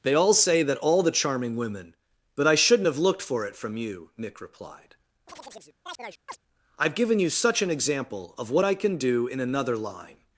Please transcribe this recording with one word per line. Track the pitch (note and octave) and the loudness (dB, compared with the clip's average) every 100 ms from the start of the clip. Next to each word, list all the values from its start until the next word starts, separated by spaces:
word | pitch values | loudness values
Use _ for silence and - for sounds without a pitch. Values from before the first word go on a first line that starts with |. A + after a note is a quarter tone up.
"They | C3 | 2
all | D3 F#3+ | 4 4
say | G3 F3+ E3 | 4 4 2
that | C#3+ C3+ | 2 0
all | D3+ F3 | 2 4
the | E3 | 4
charming | - D3+ C3 A#2+ A#2 | 0 -2 -2 -4 -4
women, | A#2 G2+ F2 _ _ _ _ | -6 -8 -14 _ _ _ _
but | - D3 | 0 4
I | D#3 | 4
shouldn't | - A#3 F3+ | 6 4 4
have | C#3+ | 2
looked | F#3 F#3+ | 0 0
for | - B2 G2+ | -4 -4 -4
it | - | -8
from | A2+ A2 | -8 -6
you," | A2+ F#2 D#2+ - | -8 -10 -14 -12
Nick | A2 - | -12 -12
replied. | F2+ _ E2 - _ _ _ _ - - C4+ - - _ F4+ F4 G#3+ - - - _ _ _ - | -20 _ -18 -18 _ _ _ _ -20 -20 -18 -20 -20 _ -16 -14 -14 -16 -20 -20 _ _ _ -4
"I've | D3+ | -4
given | E3+ A#3 A3 | 0 0 2
you | E3+ | 2
such | - A#3+ A#3 | 2 0 0
an | F#3 | -2
example | D3+ C#3 C#3+ B2+ G2+ F2 - | -2 -2 -2 -4 -10 -12 -12
of | A2+ | 0
what | D3 | 2
I | G3 | 2
can | G3 G#3 E3+ | 0 -2 0
do | C3 A#2+ B2 | 0 0 -2
in | C3 | -4
another | B2+ C#3 C3 A#2 | -4 -2 -2 -4
line." | G#2+ F#2 E2+ - _ | -6 -10 -18 -20 _